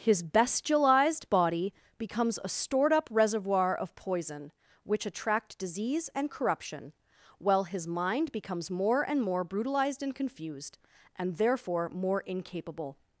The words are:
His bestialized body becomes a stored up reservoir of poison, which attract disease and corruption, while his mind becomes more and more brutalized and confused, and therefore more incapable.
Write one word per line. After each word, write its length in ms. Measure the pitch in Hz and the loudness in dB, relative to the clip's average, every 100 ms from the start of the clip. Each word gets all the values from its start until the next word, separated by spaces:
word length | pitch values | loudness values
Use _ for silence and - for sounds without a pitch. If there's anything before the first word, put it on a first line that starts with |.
His 200 | - 185 | 4 2
bestialized 1040 | 170 214 247 - - 302 277 262 285 320 - | 4 4 4 0 2 4 6 6 4 0 2
body 460 | 190 170 170 190 _ _ _ | 4 4 2 -4 _ _ _
becomes 400 | 220 220 233 - | -6 0 0 0
a 60 | - | -6
stored 420 | - - 262 294 | -6 -2 2 4
up 160 | 311 311 | 2 2
reservoir 640 | 220 220 220 196 196 185 | 2 4 2 0 2 2
of 200 | - 190 | 0 -4
poison, 560 | - - 180 151 147 147 _ _ _ | -8 -4 -4 -4 -10 -12 _ _ _
which 220 | - 208 | -4 -2
attract 540 | 214 - 233 214 _ - | -2 -6 -2 -2 _ -10
disease 500 | 185 170 226 302 - | -8 -4 -2 -2 -4
and 160 | 277 285 | -4 -4
corruption, 640 | - 226 160 - 151 131 _ _ _ - _ | -2 0 0 -6 -12 -14 _ _ _ -20 _
while 280 | 180 190 | 4 4
his 220 | 175 185 165 | 2 -6 -4
mind 440 | 170 180 240 320 | -2 0 0 -2
becomes 400 | 214 - 175 165 | -4 -6 -6 -4
more 320 | 180 202 254 | -2 2 2
and 180 | - 294 | 2 0
more 220 | 208 180 | 0 0
brutalized 580 | 175 196 240 277 269 277 | -2 -2 -2 0 0 -2
and 140 | 277 | -6
confused, 640 | 262 269 - 160 143 - - _ _ _ - | -4 -6 -6 -10 -10 -12 -16 _ _ _ -6
and 200 | 185 160 | -4 2
therefore 500 | 226 262 - 170 170 | 2 2 0 -2 -2
more 320 | 180 190 196 | -2 0 -2
incapable. 760 | - 185 - 175 170 156 143 147 _ _ | -2 -6 -6 -8 -8 -8 -8 -10 _ _